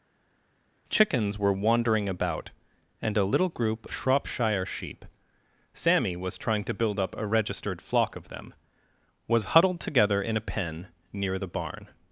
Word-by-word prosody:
Chickens 115 - +3
were 100 -1 +2
wandering 110 0 +2
about 95 - -3 0.5
and 110 -1 -1
a 100 - +4
little 180 - +2
group 110 -7 -3
Shropshire 115 -7 0
sheep - - -8 0.7
Sammy 90 - +2
was 90 +1 -4
trying 105 -2 -1
to - - -2
build 105 -3 -1
up 95 - -2
a 110 - -3
registered 110 0 -1
flock - - 0
of - - -15
them - - -11 0.7
was 115 +2 +1
huddled 175 +1 +6
together 105 -7 +3
in 110 +2 -2
a 110 0 -2
pen 85 -2 -4 0.3
near 100 -1 -2
the 95 -1 -5
barn. - - -6
105 Hz, 150 wpm, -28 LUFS, 100-115 Hz, 0.7 s, huddled